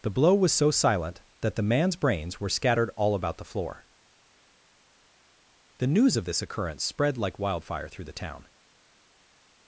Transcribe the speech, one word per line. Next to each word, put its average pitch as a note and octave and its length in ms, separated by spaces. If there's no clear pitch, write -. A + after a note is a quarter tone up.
The G#2 80
blow C#3+ 220
was G3 180
so D3+ 200
silent F#2 500
that A2 140
the A2+ 80
man's C#3 320
brains F2 440
were G2 100
scattered A#2 460
all G#2 180
about F2 240
the - 80
floor. E2+ 420
The B2+ 100
news F#3 300
of F#2 80
this E2+ 160
occurrence E2+ 420
spread C#3+ 340
like G2+ 220
wildfire F2 480
through - 180
the - 80
town. D2 340